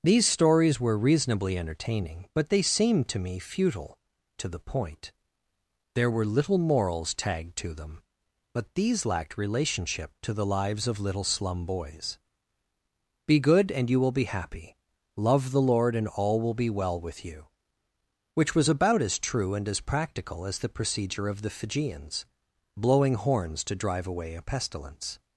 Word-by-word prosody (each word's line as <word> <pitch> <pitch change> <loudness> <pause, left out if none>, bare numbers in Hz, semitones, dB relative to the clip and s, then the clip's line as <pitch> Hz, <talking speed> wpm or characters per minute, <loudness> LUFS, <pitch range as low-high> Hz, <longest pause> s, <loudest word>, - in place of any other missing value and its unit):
These 205 +7 +7
stories 160 - +6
were 115 -3 +1
reasonably 115 - +2
entertaining, 85 +1 -6
but 155 -2 0
they 200 -1 +4
seemed 210 - +4
to 110 - -2
me 90 0 -6
futile, 185 - -3 0.4
to - - -5
the - - -10
point. 75 -1 -7 0.8
There 120 0 +3
were 115 -1 0
little 145 - +2
morals 100 - +1
tagged 80 +2 -4
to 85 - -7
them, 75 +2 -14 0.5
but 120 -3 -6
these 210 0 +1
lacked 80 - -3
relationship 105 - -2
to 115 - -3
the 105 -1 -2
lives 100 +2 -1
of 120 -4 -2
little 100 -1 -3
slum 95 -2 -1
boys. 85 -4 -6 1.1
Be 150 0 +6
good 165 +8 +6
and 125 -3 -1
you 130 0 +4
will 130 0 +3
be 130 0 +1
happy, 85 -4 -8 0.4
love 130 +5 +2
the 140 - +5
Lord 120 -2 +3
and 110 -2 -1
all 105 +2 0
will 115 0 -1
be 120 0 0
well 95 -5 -2
with 85 -2 -11
you; 80 -3 -14 0.9
which 160 +1 +2
was 155 -3 +5
about 185 +8 +4
as - - +1
true 100 -5 -1
and 105 0 -4
as 100 -2 0
practical 120 - -5
as 95 -1 -4
the - - -3
procedure 105 -2 -3
of 105 0 -6
the 110 -1 -5
Fijians, 110 - -5 0.5
blowing 130 +4 +4
horns 100 - -1
to 100 - -5
drive 90 -2 -3
away 85 -3 -7
a 85 - -11
pestilence. - - -6
105 Hz, 165 wpm, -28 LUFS, 90-135 Hz, 1.1 s, These